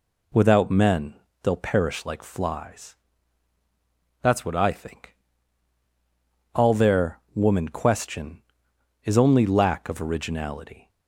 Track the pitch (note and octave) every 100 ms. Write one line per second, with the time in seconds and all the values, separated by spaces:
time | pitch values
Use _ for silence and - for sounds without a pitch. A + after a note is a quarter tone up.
0 | _ _ _ A#2 G#2+ G#2 F2+ F#2+ G#2 F2
1 | D2 - _ _ G2+ F2 - G#2+ D#2+ -
2 | - D#2 - - F2 D#2 D2+ - - _
3 | _ _ _ _ _ _ _ _ _ _
4 | _ _ B2 B2 F#2 E2 G2 - - -
5 | - _ _ _ _ _ _ _ _ _
6 | _ _ _ _ _ - A#2 A2 A2 F#2+
7 | E2+ - _ G#2+ G#2 G2 D#2 - A#2+ G#2+
8 | - - D2+ E2+ _ _ _ _ _ _
9 | - G#2+ C3+ B2+ G#2 G2 G2 D#2 - F2
10 | D#2+ D#2+ - D#2+ D#2 D2 D#2+ - _ _